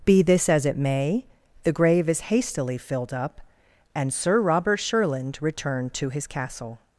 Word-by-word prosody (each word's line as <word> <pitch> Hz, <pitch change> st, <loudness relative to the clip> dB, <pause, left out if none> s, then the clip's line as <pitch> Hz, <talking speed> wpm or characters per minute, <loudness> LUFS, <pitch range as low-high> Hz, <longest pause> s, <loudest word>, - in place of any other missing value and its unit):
Be 195 Hz, -1 st, +8 dB
this 180 Hz, -1 st, +4 dB
as 150 Hz, -3 st, +4 dB
it 140 Hz, -, 0 dB
may, 140 Hz, -, 0 dB, 0.4 s
the 165 Hz, -, +3 dB
grave 165 Hz, +1 st, +4 dB
is 165 Hz, 0 st, +1 dB
hastily 210 Hz, -, -1 dB
filled 125 Hz, +1 st, -6 dB
up, 130 Hz, -1 st, -6 dB, 0.5 s
and 135 Hz, -2 st, -2 dB
Sir 185 Hz, -, +3 dB
Robert 190 Hz, +2 st, +2 dB
Shurland 140 Hz, -, -1 dB
returned 135 Hz, -5 st, -3 dB
to 140 Hz, -, -3 dB
his 145 Hz, +2 st, -5 dB
castle. 125 Hz, -5 st, -9 dB
150 Hz, 165 wpm, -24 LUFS, 135-180 Hz, 0.5 s, Be